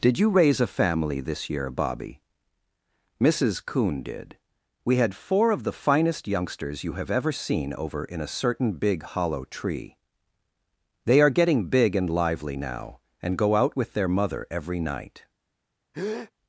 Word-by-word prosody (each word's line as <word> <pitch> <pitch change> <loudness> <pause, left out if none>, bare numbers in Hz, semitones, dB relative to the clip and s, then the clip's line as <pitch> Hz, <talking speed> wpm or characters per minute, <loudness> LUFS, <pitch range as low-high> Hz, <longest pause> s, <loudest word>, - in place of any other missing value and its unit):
Did 125 0 +5
you 215 +1 +4
raise 160 -8 +6
a 125 - +4
family 80 -9 0
this 65 - -5
year, 70 -2 -3
Bobby?" 60 -1 -5 1.0
"Missus - - +3
Coon 70 - -1
did. - - -11 0.5
We 125 - +3
had 120 -6 +2
four 200 - +2
of 210 - -1
the - - -1
finest 155 +1 +1
youngsters 85 -7 -4
you - - -4
have - - -6
ever - - +1
seen 70 0 -2
over - - -5
in 85 - -8
a 75 - -5
certain 120 - 0
big 90 -1 -1
hollow - - -3
tree. - - -7 1.1
They 130 +5 +7
are 150 - +9
getting 145 - +3
big 120 -7 +4
and 90 -3 +1
lively 80 -4 -1
now, 70 -3 -8 0.2
and 90 0 -2
go 105 0 +3
out 105 - +3
with 120 -3 -2
their 100 -3 0
mother 95 0 -1
every 85 +1 -4
night. 70 -5 -7
95 Hz, 160 wpm, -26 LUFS, 80-125 Hz, 1.1 s, are